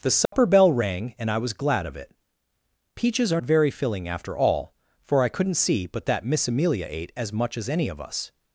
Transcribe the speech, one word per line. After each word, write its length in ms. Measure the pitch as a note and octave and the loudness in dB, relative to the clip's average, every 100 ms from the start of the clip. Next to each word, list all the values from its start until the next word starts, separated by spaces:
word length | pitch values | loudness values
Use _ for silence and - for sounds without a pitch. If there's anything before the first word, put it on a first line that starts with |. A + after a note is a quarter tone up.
The 100 | C3+ | 0
supper 340 | - A3 - | 0 2 2
bell 260 | A3 F#3+ F#3+ | 6 8 6
rang 440 | B2 G#2 F2+ A#2+ - | 4 0 -2 -6 -4
and 100 | A2 | -2
I 80 | A2 | -2
was 160 | A#2+ | -4
glad 320 | - C#3+ A#2 | -4 -2 0
of 100 | D#2+ | -2
it. 160 | C#2 C2+ _ _ _ _ _ _ _ _ | -10 -16 _ _ _ _ _ _ _ _
Peaches 360 | - A#3 A3+ A3+ | -2 -2 0 0
are 100 | E3 | 0
very 280 | C3 D#3 D3+ | 2 2 2
filling 380 | - C3 G2 F2 | 0 -4 -2 -4
after 280 | F2 - F2 | -6 -6 0
all, 380 | B2+ D#2 - _ _ _ | 2 2 -4 _ _ _
for 200 | _ C#3 | _ 2
I 80 | B2 | 2
couldn't 260 | - F#3+ F3 | 0 -2 0
see 300 | - B2 F2 | 0 0 -2
but 200 | A2+ - | -6 -4
that 200 | G#2 A#2 | -4 -2
Miss 220 | D3 - | -2 -2
Amelia 400 | A#2+ F3 A2 E2 | 0 0 -2 -4
ate 220 | D#2+ E2+ - | -8 -8 -8
as 160 | A2 | -6
much 260 | G#2+ A#2 A#2+ | -4 -4 -4
as 120 | G#2+ | -4
any 180 | E3 B2 | -2 -4
of 120 | D2+ | -6
us. 320 | C2+ - - _ _ | -10 -10 -10 _ _